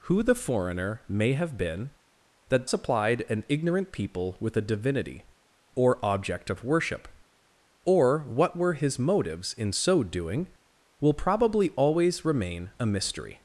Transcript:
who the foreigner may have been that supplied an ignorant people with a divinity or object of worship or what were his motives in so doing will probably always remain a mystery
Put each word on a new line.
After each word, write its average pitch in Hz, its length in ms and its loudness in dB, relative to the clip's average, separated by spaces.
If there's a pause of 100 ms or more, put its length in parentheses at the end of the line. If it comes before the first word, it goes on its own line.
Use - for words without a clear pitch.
who 196 180 2
the 247 120 4
foreigner 95 720 -2
may 107 260 2
have 147 240 -4
been 92 340 -4 (580)
that 131 180 2
supplied 120 640 0
an 107 180 -2
ignorant 170 420 0
people 92 480 -4
with 110 160 -4
a 113 60 4
divinity 107 640 -4 (500)
or 127 300 4
object 95 460 -2
of 95 120 -6
worship 156 440 -2 (760)
or 156 360 4
what 139 360 0
were 175 180 0
his 143 260 -2
motives 120 560 -2
in 104 180 -2
so 175 300 2
doing 90 500 -4 (480)
will 147 140 4
probably 214 560 2
always 170 520 2
remain 92 460 -2 (100)
a 123 60 0
mystery 78 600 -4